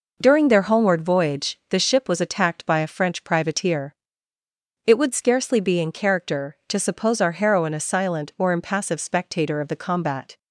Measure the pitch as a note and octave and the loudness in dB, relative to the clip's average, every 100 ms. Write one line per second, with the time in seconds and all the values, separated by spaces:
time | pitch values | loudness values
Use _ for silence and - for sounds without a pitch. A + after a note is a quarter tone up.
0 | _ _ B3+ D4 D4 G#3 F#3+ A3 G#3+ E3+ | _ _ 4 6 6 4 4 2 4 2
1 | D#3+ F3+ D#3 C#3 - - _ F#3 - C4 | 2 0 0 -2 -6 -10 _ -2 2 0
2 | - F3 E3+ - F3 - - D#3+ D#3 - | 0 -2 -2 0 -2 -2 0 0 0 -2
3 | F3+ - - E3 D#3+ - F#3 D#3 C#3 _ | -4 -4 -2 -2 0 -2 -2 -2 -6 _
4 | _ _ _ _ _ _ _ _ - A3+ | _ _ _ _ _ _ _ _ 2 4
5 | C#4+ - B3 B3+ - A#3 F#3+ F3 D#3+ - | 4 0 0 0 0 0 2 0 -2 -2
6 | G3+ F#3 - D3 C#3 - _ G3 - - | -2 -2 -2 -6 -6 -14 _ -4 -4 -2
7 | A3 A#3 F3 E3+ G#3+ G3 D#3+ D3+ - F#3 | -2 0 -2 0 0 2 0 -4 -4 -2
8 | F#3+ E3 D3 - F#3 E3+ - G3 - D#3 | -2 -4 -6 -2 0 0 -2 -4 -4 -6
9 | - F3+ - - D#3 D3+ D3 D3+ - F3 | -2 -4 -4 -4 -2 -2 -6 -6 -4 -2
10 | D#3 C3+ - - _ | -2 -6 -10 -20 _